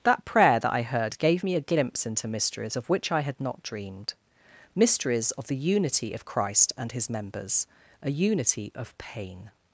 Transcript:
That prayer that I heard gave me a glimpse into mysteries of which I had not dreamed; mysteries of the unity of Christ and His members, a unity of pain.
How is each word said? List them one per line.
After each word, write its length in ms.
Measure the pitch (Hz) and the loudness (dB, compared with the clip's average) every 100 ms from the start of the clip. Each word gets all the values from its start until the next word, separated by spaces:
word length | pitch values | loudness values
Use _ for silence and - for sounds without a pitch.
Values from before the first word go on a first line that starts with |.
That 220 | 240 - | 4 2
prayer 340 | - 233 175 117 | 2 6 8 8
that 140 | 113 | 2
I 80 | 123 | 0
heard 380 | 117 127 113 - | 0 0 -2 2
gave 260 | 156 180 | 2 4
me 120 | 196 175 | 2 -2
a 60 | |
glimpse 440 | 143 165 123 - 117 | 2 2 2 -2 -4
into 220 | 110 113 | -4 -4
mysteries 480 | 110 - - 110 127 | -2 -4 -4 -4 -6
of 120 | 117 | 0
which 240 | 196 - | -2 0
I 80 | 160 | -2
had 200 | 143 135 | -2 -4
not 220 | 131 - | -6 -6
dreamed; 520 | - 107 98 95 104 - _ _ _ - - | -10 -8 -8 -10 -12 -12 _ _ _ -20 -8
mysteries 580 | 180 226 - 135 117 110 | 2 4 4 0 0 -2
of 160 | - 117 | -6 -4
the 80 | 135 | -2
unity 580 | 156 208 160 - 113 | 2 2 2 -2 -4
of 120 | - - | -8 -4
Christ 460 | - 101 104 - - | -2 0 2 2 0
and 140 | 117 | -6
His 180 | 120 - | -6 -6
members, 560 | 110 101 101 101 - - _ _ _ | -6 -6 -10 -6 -6 -6 _ _ _
a 80 | 135 | -6
unity 600 | 143 202 202 120 - 104 - | 0 2 2 0 -2 -8 -10
of 220 | 117 - | -12 -12
pain. 520 | - 120 95 92 104 _ _ | -14 -10 -10 -12 -16 _ _